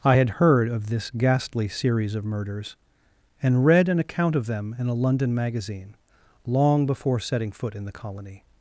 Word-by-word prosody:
I 135 -2 +6
had 130 -2 +5
heard 125 0 +4
of 110 -3 -5
this 115 -3 -4
ghastly 125 -3 0
series 110 0 -2
of 105 -1 -6
murders, 105 -1 -7 0.7
and 130 0 +3
read 175 +4 +6
an 180 -2 +1
account 165 0 -1
of 130 -7 -1
them 110 -1 -6
in 125 - -3
a 120 - -1
London 130 0 0
magazine 110 -4 -6 0.5
long 145 +3 +3
before 135 -2 -1
setting 115 -1 -4
foot 110 +1 -8
in 100 0 -10
the 100 - -11
colony. 100 -2 -14
120 Hz, 180 wpm, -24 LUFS, 105-130 Hz, 0.7 s, I